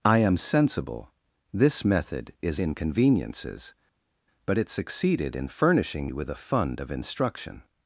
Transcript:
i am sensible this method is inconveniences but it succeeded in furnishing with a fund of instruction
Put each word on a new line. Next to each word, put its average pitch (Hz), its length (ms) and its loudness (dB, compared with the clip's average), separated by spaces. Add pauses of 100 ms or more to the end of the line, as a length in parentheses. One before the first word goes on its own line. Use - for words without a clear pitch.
i 110 140 6
am 104 180 4
sensible 73 760 -2 (420)
this 131 320 2
method 85 560 0
is 80 180 -2
inconveniences 78 1120 0 (720)
but 98 140 2
it 104 100 0
succeeded 90 680 -2
in 67 160 -4
furnishing 85 640 0
with 67 180 -6
a 71 60 -6
fund 85 440 -2
of 65 120 -8
instruction - 720 -6 (220)